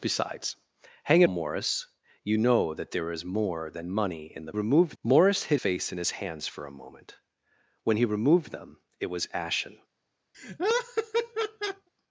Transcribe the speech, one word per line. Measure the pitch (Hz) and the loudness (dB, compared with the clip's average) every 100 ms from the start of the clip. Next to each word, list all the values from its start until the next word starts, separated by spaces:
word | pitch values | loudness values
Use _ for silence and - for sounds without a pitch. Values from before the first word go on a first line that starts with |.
Besides, | - - - 78 - - _ _ - - | -2 -2 -4 -6 -10 -10 _ _ -20 -16
hang | - 170 | 4 6
it | 175 | 6
Morris, | 90 76 85 - - - _ _ _ | 4 -2 -4 -4 -6 -8 _ _ _
you | 104 107 | 0 2
know | 120 117 85 | 4 4 2
that | 80 82 | -2 -4
there | 90 82 | -4 -2
is | 82 | -6
more | 87 101 104 82 80 | -4 -2 -2 -4 -6
than | 82 87 | -8 -4
money | 101 101 82 78 - | -2 -2 -4 -10 -12
in | |
the | 80 | -6
removed." | 104 107 147 170 - | -4 2 4 2 -2
Morris | 117 139 190 196 | 4 6 6 2
hid | - | 0
face | 147 101 90 - | 0 2 -2 -4
in | 90 | -4
his | 87 - | -4 -4
hands | 95 80 - | -6 -6 -8
for | - 71 | -10 -12
a | 69 | -12
moment; | 65 67 - - _ _ _ _ _ _ | -16 -18 -20 -20 _ _ _ _ _ _
when | - 110 | 0 2
he | |
removed | 117 107 123 175 - | 2 4 4 4 2
them | - 73 73 _ _ | -12 -14 -20 _ _
it | 95 | -4
was | 90 - | -4 -4
ashen. | 90 85 - - 104 _ _ _ _ _ - 262 - 392 480 - - 453 466 466 427 427 - 403 - _ _ _ | -4 -2 -4 -6 -14 _ _ _ _ _ -20 -16 -4 0 0 0 -6 -2 -4 -2 -4 -6 -4 -8 -8 _ _ _